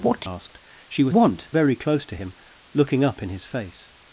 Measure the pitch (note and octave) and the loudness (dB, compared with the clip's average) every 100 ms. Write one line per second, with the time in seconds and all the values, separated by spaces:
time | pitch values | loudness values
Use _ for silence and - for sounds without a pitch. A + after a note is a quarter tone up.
0 | A#3 B3 - F2+ - - - - - - | 0 -2 -6 -10 -12 -20 -20 -20 -8 0
1 | C3 G#3 G#3 F2+ - D#3+ D3 A#2+ - D3+ | 4 6 4 2 -2 2 2 2 0 -2
2 | - F#2+ F#2 - - - - C#3 C#3 C3 | -2 -10 -12 -14 -20 -20 -4 0 2 2
3 | C#3 - F#2 F#2+ - C3 G2 - - - | 0 0 -8 -8 -8 -10 -10 -14 -20 -20
4 | - | -20